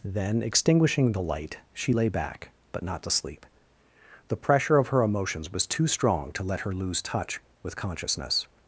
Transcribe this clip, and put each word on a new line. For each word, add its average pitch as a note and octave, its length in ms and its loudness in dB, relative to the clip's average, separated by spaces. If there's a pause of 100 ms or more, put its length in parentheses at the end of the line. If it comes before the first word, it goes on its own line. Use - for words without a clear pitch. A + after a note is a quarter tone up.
Then G2+ 380 0
extinguishing C#3+ 720 4
the G2 100 -2
light, D#2 360 -4 (160)
she - 200 -2
lay A#2 180 4
back, D#2 420 -6 (200)
but F2 120 -6
not F2+ 200 -6
to - 60 -8
sleep. - 360 -4 (840)
The - 80 0
pressure C#3+ 400 4
of C3 120 4
her C3+ 120 4
emotions F#2+ 500 -2
was F2+ 140 -4
too - 220 0
strong D#2+ 460 0
to - 100 -6
let F#2+ 180 -2
her G2 120 -4
lose F#2 280 -4
touch - 400 -6 (220)
with E2 120 -8
consciousness. - 720 -4 (200)